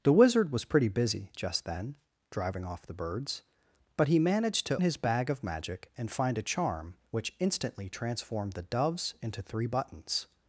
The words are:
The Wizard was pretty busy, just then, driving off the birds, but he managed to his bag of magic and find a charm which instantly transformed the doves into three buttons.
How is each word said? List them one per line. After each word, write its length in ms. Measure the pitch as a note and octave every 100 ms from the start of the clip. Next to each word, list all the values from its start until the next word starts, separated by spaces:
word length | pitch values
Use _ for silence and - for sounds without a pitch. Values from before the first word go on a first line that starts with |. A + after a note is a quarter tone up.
The 100 | C#3+
Wizard 380 | D#3+ B3 A#3 F3+
was 140 | B2
pretty 220 | - D#3 A#2
busy, 420 | G#2+ A#2 G2+ G2
just 300 | - F#2 -
then, 300 | - E2+ A2+ D3 _ _ _
driving 340 | - F#2 F#2
off 220 | F2+ F2 -
the 60 |
birds, 500 | E2+ E2 G2 C#3+ - _ _ _ _ _ -
but 100 | D3
he 100 | E3
managed 480 | E3+ G#3 A3+ - -
to 120 | -
his 160 | F3+ D3+
bag 340 | A#2 A#2 B2+
of 140 | C3+
magic 480 | F#2+ D#2+ E2 F#2 - -
and 140 | A2+
find 260 | - B2+ A2+
a 40 |
charm 540 | G#2+ - D#3+ E2 D#2+ - _
which 240 | A2+ - _
instantly 500 | F#3 - A#2+ - F#2+
transformed 680 | - A#2 A#2 - A2 G2+
the 80 | F#2
doves 520 | F2 A#2 D3 F3 - -
into 200 | A#2 G#2
three 260 | - A2+ A#2
buttons. 580 | B2+ - E2 - - - _